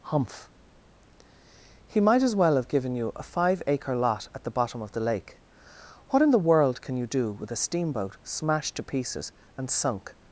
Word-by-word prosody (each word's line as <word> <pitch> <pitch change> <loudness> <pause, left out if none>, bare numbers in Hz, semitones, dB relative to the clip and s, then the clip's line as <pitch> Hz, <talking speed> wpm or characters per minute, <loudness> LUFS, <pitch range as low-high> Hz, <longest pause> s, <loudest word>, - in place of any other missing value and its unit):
Humph! - - -3 1.4
He 215 - 0
might 220 +5 +6
as 250 -4 +2
well 170 -6 +5
have 125 -2 0
given 130 -3 -1
you 115 -2 -3
a - - -10
five 180 +1 0
acre 140 -2 0
lot 120 -3 0
at - - -12
the 120 - -6
bottom 120 -1 -2
of 105 -2 -10
the - - -3
lake. 115 -4 -3 0.7
What 270 +3 +5
in 305 - +6
the 225 -9 +4
world 150 -6 +5
can 130 - -5
you 125 - -2
do 120 -2 -1
with 100 - -11
a 115 - -2
steamboat 145 - -2
smashed 155 -1 -2
to - - -4
pieces 130 -3 -5 0.2
and 130 0 -5
sunk 115 -9 -1
130 Hz, 190 wpm, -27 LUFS, 120-165 Hz, 1.4 s, might